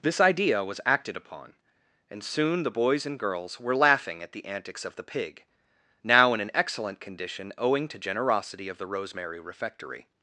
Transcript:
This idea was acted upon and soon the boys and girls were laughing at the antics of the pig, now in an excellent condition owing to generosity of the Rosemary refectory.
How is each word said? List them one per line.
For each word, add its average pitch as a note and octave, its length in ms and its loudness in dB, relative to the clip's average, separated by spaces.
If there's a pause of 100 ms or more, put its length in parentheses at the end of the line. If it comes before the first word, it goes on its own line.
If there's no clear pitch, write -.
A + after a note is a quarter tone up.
This D#3+ 180 0
idea F3+ 440 4
was G2 220 -6
acted B2 300 2
upon - 380 -14 (580)
and G#2 120 -10
soon D#3+ 400 0
the C3+ 60 0
boys B2 360 2
and C#3+ 120 -6
girls F#2 400 -4
were A#2+ 180 -2
laughing C3+ 460 6
at E2+ 120 -12
the A2 120 -10
antics G2 380 -8
of F2+ 140 -8
the F#2 60 -10
pig, F#2 420 -6 (580)
now B2 300 6
in A2 80 0
an G#2 140 -4
excellent G#2+ 440 -2
condition F#2+ 560 -10
owing C#3 320 0
to A2 120 -14
generosity G2+ 680 -2
of F#2 120 -8
the F#2+ 80 -8
Rosemary F#2+ 520 -8
refectory. E2 680 -12 (160)